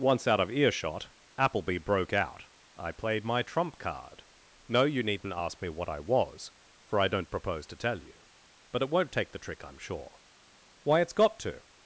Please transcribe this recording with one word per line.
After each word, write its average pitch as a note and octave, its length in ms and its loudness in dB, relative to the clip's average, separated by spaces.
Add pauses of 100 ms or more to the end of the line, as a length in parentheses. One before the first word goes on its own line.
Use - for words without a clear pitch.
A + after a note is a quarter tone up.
Once C3 240 4
out A2 140 4
of F#2 100 2
earshot, A2 600 2 (280)
Appleby G2 400 2
broke F#2 340 2
out: F#2 340 0 (300)
"I E2+ 160 -6
played A2 320 -2
my A#2 200 0
trump E3+ 340 -2
card! C2+ 460 -10 (440)
No, A#2 160 4
you C#3 200 2
needn't G2+ 280 -2
ask E2+ 300 -4
me F#2 80 -4
what E2 180 -6
I D#2 120 -6
was, G2 520 0 (320)
for G#2 160 0
I G2 80 4
don't F#2+ 220 0
propose E2+ 380 -4
to - 80 -14
tell A#2 280 -4
you. - 120 -20 (560)
But B2 100 -2
it C3+ 80 -2
won't E3 220 0
take G#2+ 200 -2
the - 60 -14
trick, - 260 -12
I'm C#2+ 140 -16
sure. - 440 -10 (600)
Why, D3+ 200 2
it's E3+ 120 -2
got A3 280 4
to!" C2+ 200 -8 (240)